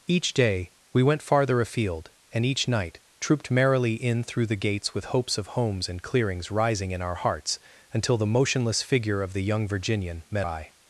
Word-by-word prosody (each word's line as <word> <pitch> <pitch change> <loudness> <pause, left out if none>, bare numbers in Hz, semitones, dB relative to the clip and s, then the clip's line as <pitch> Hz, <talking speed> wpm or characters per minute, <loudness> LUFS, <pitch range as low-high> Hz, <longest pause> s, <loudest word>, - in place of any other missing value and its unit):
Each 180 0 +2
day 95 -9 +2 0.2
we 125 - +5
went 150 +3 +4
farther 140 -4 +4
afield, 100 -7 -3 0.2
and 115 +1 0
each 135 0 +2
night 110 -9 -1 0.2
trooped 150 -4 0
merrily 130 -2 +4
in 120 0 -1
through 120 0 -2
the 110 - 0
gates 100 0 -1
with 100 - -5
hopes 130 -1 0
of 105 -3 -5
homes 105 -7 -1
and 90 0 -9
clearings 95 -9 -1
rising 105 -2 0
in 90 0 -5
our 90 0 -4
hearts 80 - -1 0.3
until 120 +2 +2
the 110 - 0
motionless 120 0 +3
figure 110 -7 0
of 95 -1 -5
the 100 -1 -2
young 105 +1 0
Virginian 95 -4 -3
met 100 -3 -1
eye. 80 -4 -6
110 Hz, 195 wpm, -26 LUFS, 95-125 Hz, 0.3 s, we